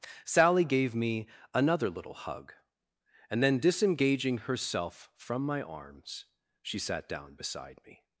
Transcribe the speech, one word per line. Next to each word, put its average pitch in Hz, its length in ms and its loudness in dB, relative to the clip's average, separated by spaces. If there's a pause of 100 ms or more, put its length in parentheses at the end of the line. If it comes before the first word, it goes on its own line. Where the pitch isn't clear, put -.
(240)
Sally 175 400 6
gave 131 300 2
me 117 320 0 (260)
another 139 360 4
little 82 240 -8
hug, 69 400 -10 (760)
and 113 140 2
then, 135 160 4
disengaging 135 800 2
herself 101 760 -6
from 131 300 -6
my 143 160 -2
arms, 71 640 -14 (360)
she - 180 -8
sat 85 280 -6
down 71 280 -10
beside 67 500 -12
me. - 180 -20 (160)